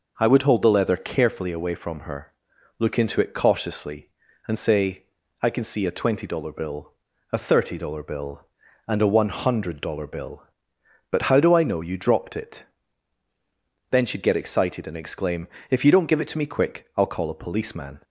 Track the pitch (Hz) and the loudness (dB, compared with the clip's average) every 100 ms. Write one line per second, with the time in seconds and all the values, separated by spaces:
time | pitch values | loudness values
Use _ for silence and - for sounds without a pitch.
0 | _ - 113 135 135 117 110 101 95 90 | _ 0 4 6 6 4 6 4 2 0
1 | - - 120 - 92 85 87 87 87 78 | -2 0 0 0 -6 -4 -4 -6 -8 -10
2 | 71 71 - _ _ _ _ _ 113 - | -10 -12 -12 _ _ _ _ _ 0 0
3 | 113 - 95 - 117 98 90 - 76 76 | 0 0 -2 2 2 2 -4 -8 -8 -12
4 | _ _ _ _ - 110 - 104 98 95 | _ _ _ _ -6 -2 2 2 2 -6
5 | _ _ _ _ 123 131 113 110 92 - | _ _ _ _ -4 -2 -4 -2 -2 -2
6 | 120 107 90 82 78 73 78 73 - _ | -2 -2 -6 -6 -8 -8 -6 -8 -12 _
7 | _ _ _ 120 - 147 - 85 80 76 | _ _ _ -6 2 0 0 -8 -6 -8
8 | 73 73 71 71 _ _ _ _ - 107 | -8 -8 -8 -12 _ _ _ _ -4 2
9 | 104 107 107 - 127 117 92 76 87 76 | 4 4 2 0 0 0 -4 -6 -6 -6
10 | 73 78 67 73 _ _ _ _ _ _ | -8 -8 -10 -12 _ _ _ _ _ _
11 | _ - - 135 165 170 151 85 82 92 | _ -2 4 4 6 4 2 -2 -4 -2
12 | 120 113 - - - - - _ _ _ | 2 2 0 -10 -10 -18 -20 _ _ _
13 | _ _ _ _ _ _ _ _ _ 127 | _ _ _ _ _ _ _ _ _ 0
14 | 120 104 101 87 - - 92 - 82 82 | 0 0 0 0 0 0 0 -2 -10 -8
15 | 80 - 92 85 87 - - - 143 185 | -6 -2 -2 -2 -6 -16 -4 2 6 6
16 | 160 151 151 156 143 - 85 - _ - | 4 0 0 -4 -4 -2 -2 -4 _ -2
17 | 98 - 80 80 - 98 104 87 69 73 | -2 -2 -6 -6 -4 -4 -4 -6 -12 -16
18 | _ | _